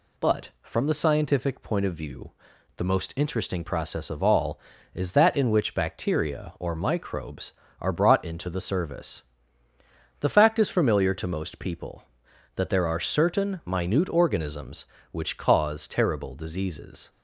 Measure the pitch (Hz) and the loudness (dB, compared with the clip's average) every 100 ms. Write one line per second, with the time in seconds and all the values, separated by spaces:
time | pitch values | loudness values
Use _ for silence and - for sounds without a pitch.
0 | _ _ 160 - - _ - 117 147 151 | _ _ 0 0 -6 _ -6 -2 0 2
1 | 160 151 147 139 139 - - 104 98 80 | 2 2 2 0 0 -6 -4 0 0 -2
2 | 78 67 - _ - _ _ - 90 95 | -6 -8 -14 _ -20 _ _ -4 0 0
3 | - - 147 120 - 87 80 85 78 80 | 0 -2 -2 -2 -4 -6 -2 -2 -2 -6
4 | - 76 98 98 76 71 - - _ - | -6 0 2 4 2 -6 -16 -20 _ -6
5 | 92 139 165 143 127 107 - - 80 - | 0 4 4 4 2 2 0 -2 -2 -2
6 | - 165 78 62 52 - 87 82 101 175 | -2 0 0 -4 -10 -6 -4 -2 -2 -2
7 | - 73 65 73 - _ _ _ 92 87 | -4 -6 -6 -12 -16 _ _ _ -4 4
8 | 104 131 82 82 90 90 - 95 80 58 | 6 6 2 -8 -6 -6 -4 -4 -4 -8
9 | - - _ _ _ _ _ _ _ _ | -12 -14 _ _ _ _ _ _ _ _
10 | _ _ 143 - 220 220 214 - 135 104 | _ _ 2 6 6 4 2 2 4 4
11 | 95 95 90 80 78 - 95 85 - - | 4 0 -4 -4 -6 -6 -6 -6 -8 -12
12 | _ _ _ _ _ - 92 95 85 85 | _ _ _ _ _ -6 0 2 2 0
13 | - - 170 196 202 190 - 92 87 117 | -2 0 0 0 -2 -6 -4 -2 2 2
14 | 185 170 170 98 76 73 67 - - - | 2 2 2 0 -2 -6 -8 -12 -12 -20
15 | _ 82 78 - - 98 76 76 - - | _ -6 -6 -2 4 4 2 -4 -4 0
16 | 107 76 69 67 80 87 95 73 53 - | 0 0 -6 -8 -8 -4 -4 -6 -12 -16
17 | - _ | -16 _